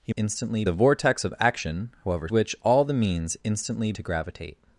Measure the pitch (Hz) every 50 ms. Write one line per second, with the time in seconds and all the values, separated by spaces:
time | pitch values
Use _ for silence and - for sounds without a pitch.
0 | _ - 110 - 107 104 - - 120 113 113 107 107 95 85 85 117 139 147 -
1 | - 135 127 - - 92 - - 113 120 - - - 80 78 87 113 120 _ _
2 | _ 98 87 82 78 82 110 113 104 - - _ - 110 123 139 147 143 143 127
3 | 110 98 87 85 80 82 - - - 110 107 107 - - 117 110 113 107 101 -
4 | 85 - 87 80 80 87 - - 85 80 - _ _ _ _